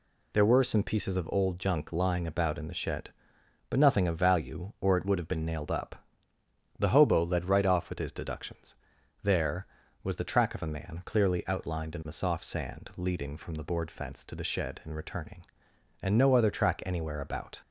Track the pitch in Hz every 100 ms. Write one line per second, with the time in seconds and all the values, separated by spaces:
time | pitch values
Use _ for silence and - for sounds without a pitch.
0 | _ _ _ 104 104 123 127 110 - 107
1 | 101 92 82 98 95 90 98 82 - 82
2 | 92 87 82 82 80 78 78 85 - 76
3 | - _ _ _ _ _ _ 120 143 104
4 | 90 82 92 90 - 82 92 - 98 90
5 | 95 95 82 80 80 80 76 78 - -
6 | _ _ _ _ _ _ _ - 95 127
7 | 135 87 85 87 90 98 98 90 - -
8 | 76 - 71 65 - - - - _ _
9 | _ _ 101 90 78 85 - _ _ _
10 | 95 90 87 123 113 - 80 76 - 85
11 | - 110 98 90 - 95 - 78 80 80
12 | 80 - 92 85 - 82 67 - - -
13 | 90 87 71 76 - 78 76 85 82 -
14 | 67 69 - 82 80 - 67 - - 78
15 | - 90 78 87 - _ _ _ _ _
16 | 98 107 135 127 110 - 98 85 - 87
17 | 80 73 71 67 - - _